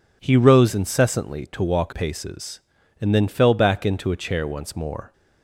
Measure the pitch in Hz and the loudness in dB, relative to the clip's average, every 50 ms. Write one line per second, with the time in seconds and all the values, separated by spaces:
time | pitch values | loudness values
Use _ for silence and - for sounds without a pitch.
0 | _ _ _ _ - - 131 127 120 135 131 131 123 110 - 101 95 - - - | _ _ _ _ -2 2 2 6 8 8 8 8 6 4 0 -4 -4 -4 0 0
1 | 127 120 - 117 - - 71 73 65 - - - 98 85 87 87 85 - - - | 0 0 0 -6 -8 -8 -10 -10 -12 -12 -6 -6 -4 -2 0 -2 -2 -4 -6 -6
2 | 90 78 76 - - - - - - - - - _ _ _ _ _ _ _ _ | -6 -6 -6 -10 -12 -14 -14 -14 -16 -16 -18 -18 _ _ _ _ _ _ _ _
3 | 110 101 104 107 104 98 - - 127 120 117 107 110 98 98 - - 104 95 92 | -2 2 2 2 2 0 0 2 2 4 4 4 2 0 0 0 -2 -4 -4 -2
4 | - 95 87 - - - 92 82 78 73 73 73 73 - - 82 80 76 - - | -4 -6 -6 -6 -6 -6 -4 -4 -4 -6 -8 -10 -12 -12 -10 -8 -8 -8 -8 -10
5 | - - _ _ _ _ _ _ | -14 -16 _ _ _ _ _ _